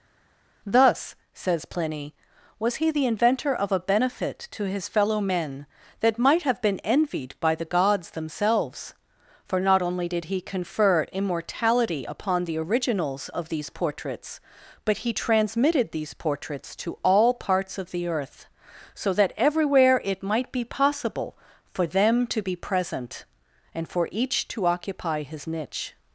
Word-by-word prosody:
"Thus," 255 +6 +5 0.2
says 170 -4 -1
Pliny, 155 -3 -5 0.4
"was 230 +3 -1
he 320 0 +1
the 290 -3 +1
inventor 245 +4 +3
of 200 -5 -2
a 185 -2 +1
benefit 245 - -1
to 210 - -5
his 195 -1 -3
fellow 215 0 +2
men 160 -8 -2 0.3
that 225 +1 +2
might 300 +6 +5
have 255 -4 0
been 205 -4 +1
envied 230 - 0
by 160 0 +2
the 165 - -5
gods 180 +2 +2
themselves; 170 +8 -2 0.5
for 185 - -1
not 190 0 +4
only 175 0 -1
did 175 -1 -3
he 185 +1 -3
confer 185 -2 +2
immortality 190 - 0
upon 180 -2 -2
the 160 -2 -3
originals 170 - -1
of 170 -2 -5
these 150 -2 -4
portraits, 160 -5 -5 0.5
but 215 -2 +1
he 235 -2 -2
transmitted 230 +6 +2
these 155 -1 -5
portraits 150 -2 -5
to 170 - -7
all 210 +6 +6
parts 190 -4 -1
of 185 -1 -6
the 175 0 -3
earth, 155 -5 -5 0.5
so 190 - -2
that 200 -1 +4
everywhere 280 -4 +5
it 195 -1 -3
might 220 +6 -1
be 250 -2 -1
possible 280 +4 -1 0.3
for 180 -2 0
them 220 +7 +3
to 220 -2 -2
be 185 -2 -2
present, 180 -9 -4 0.5
and 165 0 -5
for 175 -1 -1
each 245 +6 0
to 195 -7 -2
occupy 175 -3 -1
his 150 +1 -10
niche." 160 -3 -5
190 Hz, 150 wpm, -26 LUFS, 170-230 Hz, 0.5 s, all